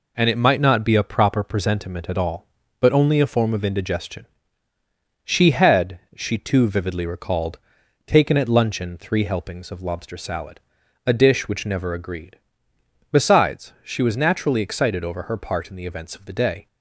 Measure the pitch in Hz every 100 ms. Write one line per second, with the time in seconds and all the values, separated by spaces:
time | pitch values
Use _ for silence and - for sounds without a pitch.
0 | _ - 117 113 123 139 143 113 110 107
1 | - - 104 107 101 107 107 107 95 90
2 | 85 92 87 82 _ _ _ _ 127 139
3 | 147 151 143 120 113 110 101 98 92 87
4 | - - - _ _ _ _ _ _ _
5 | _ _ - - 175 131 180 101 92 92
6 | _ - - 113 - 135 117 98 92 87
7 | 85 87 - 87 82 - _ _ _ _
8 | _ 156 147 143 120 117 113 - 90 87
9 | - 107 95 92 - 90 87 90 90 85
10 | - 87 - 82 78 - _ _ _ _
11 | - 117 135 127 - 101 104 92 90 87
12 | 87 85 80 _ _ _ _ _ _ _
13 | _ 147 - 190 87 - - _ - -
14 | 120 110 156 185 151 123 98 - 127 92
15 | 85 90 - 110 - 87 - 92 90 82
16 | 82 - - 95 120 90 _ _